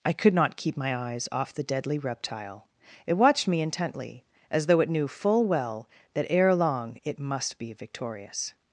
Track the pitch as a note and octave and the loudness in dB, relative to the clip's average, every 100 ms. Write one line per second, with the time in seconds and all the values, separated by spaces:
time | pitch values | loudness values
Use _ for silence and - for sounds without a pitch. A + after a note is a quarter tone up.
0 | - E3 G#3+ F3+ C#3+ - D#3 D3 C3+ B2 | -2 4 4 6 2 0 -4 -2 -2 -2
1 | B2 A#2+ - B2+ C3+ - C#3 C3+ C3+ D3 | -2 -6 -4 -4 -4 -6 -2 -2 -2 -4
2 | C3+ A#2 - A2 G2+ G2 _ _ - - | -4 -6 -8 -8 -10 -12 _ _ -20 -14
3 | - F3 G3+ F#3+ - E3+ D#3+ E3 E3+ C#3 | -2 4 4 4 0 0 0 -2 -6 -6
4 | A#2 B2 _ _ _ D#3+ D3+ E3+ D#3+ D#3+ | -12 -14 _ _ _ -2 4 4 4 0
5 | C#3+ - G3+ A3+ A3 E3 A#2+ A2 - _ | -2 -2 2 2 2 0 -2 -8 -12 _
6 | _ D3+ - F3+ F#3 F3+ E3 C3 A#2 A#2 | _ -4 0 4 4 4 2 0 -4 -8
7 | D3+ C3 C#3 C3+ - - A#2 G#2 A2+ - | -8 -6 -4 -4 -4 -8 -12 -10 -14 -8
8 | B2 G#2+ G2 - - _ _ | -8 -8 -10 -10 -10 _ _